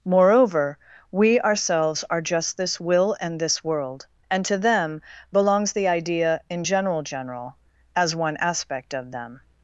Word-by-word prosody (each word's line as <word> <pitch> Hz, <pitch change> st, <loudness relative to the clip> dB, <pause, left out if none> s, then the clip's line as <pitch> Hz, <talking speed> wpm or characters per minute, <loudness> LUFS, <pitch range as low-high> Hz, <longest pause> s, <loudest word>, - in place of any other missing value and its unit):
Moreover, 185 Hz, -, +4 dB, 0.3 s
we 220 Hz, +5 st, +4 dB
ourselves 165 Hz, -7 st, +1 dB
are 170 Hz, -, -1 dB
just 165 Hz, 0 st, -2 dB
this 185 Hz, -2 st, -2 dB
will 180 Hz, +4 st, +2 dB
and 165 Hz, -3 st, -6 dB
this 160 Hz, 0 st, 0 dB
world, 135 Hz, -5 st, -5 dB, 0.2 s
and 190 Hz, 0 st, 0 dB
to 200 Hz, +1 st, 0 dB
them 190 Hz, -8 st, +1 dB, 0.3 s
belongs 200 Hz, 0 st, +3 dB
the 200 Hz, -3 st, 0 dB
idea 170 Hz, -1 st, 0 dB
in 175 Hz, -1 st, -6 dB
general 190 Hz, -2 st, 0 dB
general, 130 Hz, -3 st, -10 dB, 0.4 s
as 175 Hz, -2 st, +2 dB
one 160 Hz, -2 st, -2 dB
aspect 150 Hz, -6 st, -3 dB
of 130 Hz, -1 st, -8 dB
them. 120 Hz, 0 st, -11 dB
170 Hz, 150 wpm, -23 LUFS, 155-190 Hz, 0.4 s, Moreover